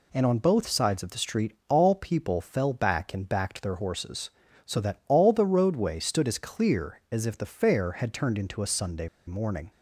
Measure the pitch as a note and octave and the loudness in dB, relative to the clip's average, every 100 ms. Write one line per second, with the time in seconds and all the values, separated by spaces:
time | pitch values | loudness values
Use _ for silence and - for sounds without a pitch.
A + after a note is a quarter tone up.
0 | _ C#3 B2+ A#2+ D#3+ A3+ - - G#2+ F#2+ | _ 0 2 4 4 2 0 0 2 0
1 | F2+ - - A2+ A2 _ _ D3 F#3 F#3+ | -6 -8 -4 -2 -2 _ _ 4 4 2
2 | - E3 - F2 - C3 C#3 B2 G#2 F2 | -2 -2 0 -2 -2 -2 -2 0 0 0
3 | - F#2+ F#2+ G2+ F#2+ - G2+ F2 G2 F2 | -2 -8 -2 -2 -2 -6 -6 -4 -6 -6
4 | - - - _ _ _ - B2 G#2 - | -10 -12 -14 _ _ _ -6 -2 -2 -4
5 | - D3 G3+ A3+ G3 F#3 F#3+ C#3+ F#2+ D#2+ | 2 6 6 4 2 4 2 2 -2 -2
6 | - - C3+ - - - A3+ G#2+ D2 - | -2 0 0 -2 -10 -2 0 0 -2 -12
7 | _ A#2 A2+ G#2+ - - A3+ C3+ F2+ - | _ -4 -4 -6 -10 0 2 2 0 -4
8 | A#2 - C#3 G#2 F#2+ - G2+ - F#2+ E2 | -6 -4 -2 -2 -4 -6 -4 -4 -4 -6
9 | E2 _ - F#2 A2 F2+ D#2+ _ | -8 _ -10 -6 -4 -4 -10 _